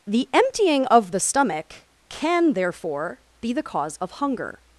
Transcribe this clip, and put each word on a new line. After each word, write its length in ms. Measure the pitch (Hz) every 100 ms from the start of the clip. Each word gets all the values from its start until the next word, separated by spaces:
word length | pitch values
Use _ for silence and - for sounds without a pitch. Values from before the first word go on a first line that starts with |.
| -
The 220 | 220 -
emptying 540 | - 523 494 381 285 262
of 260 | 233 185
the 80 | 180
stomach 640 | - 269 262 156 - - _ _ _
can, 460 | - 311 349 339
therefore, 680 | 190 180 170 170 143 170 254 _ _
be 100 | 233
the 100 | 247
cause 360 | 302 165 151 -
of 140 | 185
hunger. 500 | - 285 247 113 - _